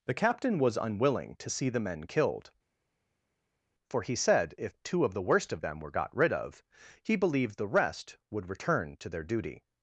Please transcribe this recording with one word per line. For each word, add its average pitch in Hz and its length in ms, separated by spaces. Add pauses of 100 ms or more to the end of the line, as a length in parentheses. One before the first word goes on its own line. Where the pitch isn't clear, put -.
The 131 80
Captain 233 420
was 123 240
unwilling 107 540
to - 140
see 131 200
the 120 100
men 87 260
killed, 90 440 (1400)
for 120 140
he 123 120
said 113 440
if 117 240
two 175 200
of 107 120
the 101 80
worst 143 280
of 87 120
them 78 180
were 76 140
got 85 200
rid 143 200
of, 71 320 (400)
he 220 100
believed 139 420
the 104 120
rest 120 500 (140)
would 98 180
return 95 460
to - 120
their 85 140
duty. 82 400 (200)